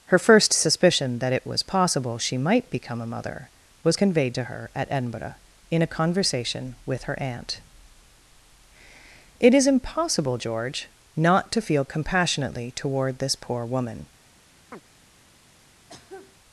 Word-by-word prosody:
Her 185 - +5
first 215 +2 +8
suspicion 150 -6 +4
that 130 0 -1
it 130 - -2
was - - -1
possible 145 -11 0
she 125 +3 -2
might 220 - +1
become 120 -2 -7
a - - -9
mother 120 +1 -10 0.3
was 165 0 +3
conveyed 160 -11 +1
to 130 - -4
her 120 -2 -12
at 135 - -5
Edinburgh, 120 -5 -5 0.4
in 165 0 +2
a - - +2
conversation 155 - -1
with 130 -2 -6
her 145 0 -6
aunt. 130 -4 -7 1.8
It 245 +2 +8
is 280 -1 +6
impossible, 260 - 0
George, 115 +4 -6 0.3
not 170 +5 +3
to 230 - 0
feel 150 -9 0
compassionately 145 -6 -2
toward 130 0 -3
this 135 0 0
poor 120 -1 -7
woman. 120 -2 -6
135 Hz, 130 wpm, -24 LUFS, 125-175 Hz, 1.8 s, first